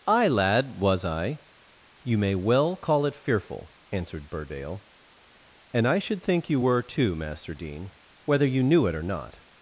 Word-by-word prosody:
"Ay, 220 +1 +5
lad, 110 - +2
was 95 -1 +2
I: 90 - -3 0.6
you 115 -3 0
may 100 -1 +1
well 125 - +3
call 150 -5 +1
it 145 - -2
fearful!" 115 -9 -3 0.2
answered 80 -6 -7
Burdale. 75 +4 -9 0.9
"And 120 0 +3
I 180 +9 +3
should 205 -2 -4
think 175 -4 0
you 145 -4 +2
were 125 -1 +3
too, 105 -7 -1
Master 80 +1 -8
Deane, 80 +5 -12 0.3
whether 145 -1 +4
you 130 -1 +1
knew 150 +1 +5
it 85 - -1
or 80 - -5
not." 90 +2 -7
110 Hz, 170 wpm, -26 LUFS, 85-145 Hz, 0.9 s, Ay